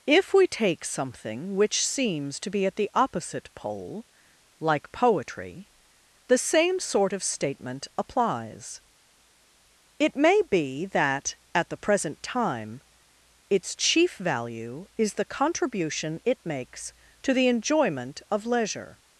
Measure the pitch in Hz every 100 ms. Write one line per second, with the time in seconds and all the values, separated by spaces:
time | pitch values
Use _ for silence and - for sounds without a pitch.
0 | - 311 - 392 370 - 220 151 - -
1 | 135 - - 113 185 196 208 - - -
2 | 247 156 143 - 214 202 190 - 208 226
3 | 262 - - 135 - - - 104 92 175
4 | - _ _ _ _ _ 156 147 - -
5 | 247 180 - - 92 156 202 _ _ _
6 | _ _ - 247 - 330 349 370 - 226
7 | 196 196 - - 147 139 123 135 - -
8 | 202 - 233 123 113 - - - _ _
9 | _ _ _ _ _ _ _ _ _ _
10 | 302 254 311 415 349 185 139 135 190 185
11 | 143 139 - - _ - 165 151 - 202
12 | 165 - - 254 208 120 107 117 _ _
13 | _ _ _ _ _ 196 - - - 330
14 | 349 - 175 127 117 113 117 135 196 -
15 | 214 - 196 - 285 - 311 202 160 -
16 | 156 160 233 262 175 139 127 - - _
17 | - _ - 254 254 240 - 311 247 135
18 | 123 - - 208 226 240 214 123 - -
19 | _